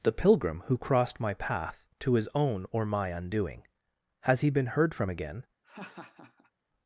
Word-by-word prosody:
"The - - +4
pilgrim 180 - +4
who 130 -2 +1
crossed 125 -2 +1
my 105 -4 -2
path - - -5
to 130 -3 +2
his 110 -1 +2
own 135 -10 0
or 110 -2 -1
my 100 -2 -1
undoing. 85 - -5 0.5
Has 130 -1 +3
he 150 - +4
been 140 -3 0
heard 160 +2 +3
from 100 - -2
again?" 90 - -8
115 Hz, 160 wpm, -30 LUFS, 95-135 Hz, 0.5 s, The